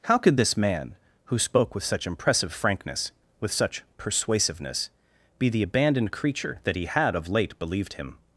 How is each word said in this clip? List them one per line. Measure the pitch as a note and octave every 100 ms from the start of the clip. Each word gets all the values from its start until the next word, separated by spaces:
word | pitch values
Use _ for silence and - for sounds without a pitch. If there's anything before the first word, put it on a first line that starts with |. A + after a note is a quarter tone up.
How | - B3
could | F#3+ C3
this | A2 -
man, | G2+ E2+ B1+ - _ _ -
who | A#2
spoke | - A#2+ A2+
with | G2+
such | - G2+ F#2
impressive | E2+ - B2 F2
frankness, | - A2 F#2+ - - - _ _ _
with | G#2
such | - A2 - _ -
persuasiveness, | G#2+ - - G#2+ - D#2+ C#2 B1+ - _ _ _ _ _
be | B2+
the | A2+
abandoned | F#2+ C3 D3 C3 G#2+
creature | - D3 C3+ D2 -
that | - F2+
he | E2
had | D3+ C#3+ F2
of | E2
late | G#2+ G2 -
believed | E2 G2 F#2+
him? | - C#2 - _